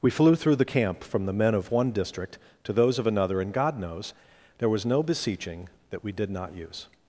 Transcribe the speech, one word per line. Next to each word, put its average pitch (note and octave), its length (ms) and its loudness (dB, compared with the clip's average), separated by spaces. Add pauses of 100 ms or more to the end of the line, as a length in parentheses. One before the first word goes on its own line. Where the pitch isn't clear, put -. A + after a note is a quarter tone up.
We B2+ 100 4
flew D#3+ 240 6
through D3+ 220 2
the C3 80 4
camp A2 400 0
from G2 220 -2
the F#2+ 80 -2
men A2 200 4
of F#2+ 180 -2
one A#2+ 200 2
district F#2+ 460 -6 (260)
to - 80 -6
those A#2 260 4
of A2+ 80 -2
another, G2 340 2
and F#2+ 120 -4
God C#3 260 -2
knows F2 360 -8 (440)
there A#2 120 0
was G#2+ 160 0
no C3 160 2
beseeching F#2 680 -6 (220)
that F#2 140 -10
we G#2 80 -6
did G2 180 -4
not F#2 260 -8
use. - 320 -14 (200)